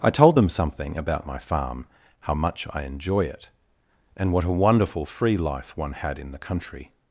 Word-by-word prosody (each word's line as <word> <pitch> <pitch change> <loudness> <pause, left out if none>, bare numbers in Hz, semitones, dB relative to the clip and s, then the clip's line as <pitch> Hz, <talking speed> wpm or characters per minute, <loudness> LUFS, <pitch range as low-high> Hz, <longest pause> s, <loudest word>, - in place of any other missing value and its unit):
I - - +7
told 155 +2 +8
them 120 -9 +6
something 75 -1 -2
about 80 -2 -3
my - - -8
farm, 60 0 -4 0.3
how 75 - -2
much 80 +3 -2
I 75 - -6
enjoy 70 +9 -1
it, 85 - -8 0.7
and 95 -1 0
what 90 0 +2
a 90 - -1
wonderful 95 -4 +3
free 110 - +1
life 75 -6 -5
one - - -5
had 70 0 -6
in 70 -2 -12
the 70 - -14
country. 90 0 -8
85 Hz, 195 wpm, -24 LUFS, 70-95 Hz, 0.7 s, told